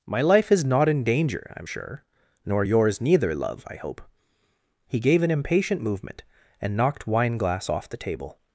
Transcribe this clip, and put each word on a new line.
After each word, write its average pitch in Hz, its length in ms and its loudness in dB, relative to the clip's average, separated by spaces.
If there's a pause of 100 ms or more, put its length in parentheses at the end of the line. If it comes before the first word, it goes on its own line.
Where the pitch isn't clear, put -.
My 110 160 -2
life 190 300 4
is 180 140 4
not 131 240 4
in 147 140 0
danger, 120 520 -2
I'm - 120 -12
sure; - 380 -12 (420)
nor 101 180 0
yours 107 400 2
neither, 123 320 2
love, 67 340 -6
I - 80 -12
hope." - 260 -10 (880)
He 120 120 -2
gave 160 240 4
an 165 80 2
impatient 165 500 0
movement, 104 420 -6 (380)
and 101 140 -4
knocked 127 320 0
wine 117 300 0
glass 92 320 -2
off - 200 -4
the - 80 -10
table. 69 400 -8 (160)